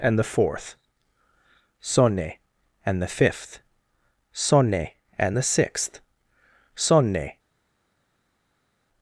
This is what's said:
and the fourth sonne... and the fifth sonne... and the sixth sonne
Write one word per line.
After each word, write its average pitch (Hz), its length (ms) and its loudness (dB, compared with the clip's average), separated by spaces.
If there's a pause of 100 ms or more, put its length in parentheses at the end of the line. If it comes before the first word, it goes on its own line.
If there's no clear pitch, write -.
and 113 140 2
the 110 60 2
fourth - 520 -2 (1040)
sonne... 101 540 0 (500)
and 92 200 -2
the 90 40 -4
fifth - 520 -2 (760)
sonne... 107 560 0 (300)
and 101 180 0
the 127 80 -2
sixth - 560 -4 (760)
sonne 101 600 0 (1700)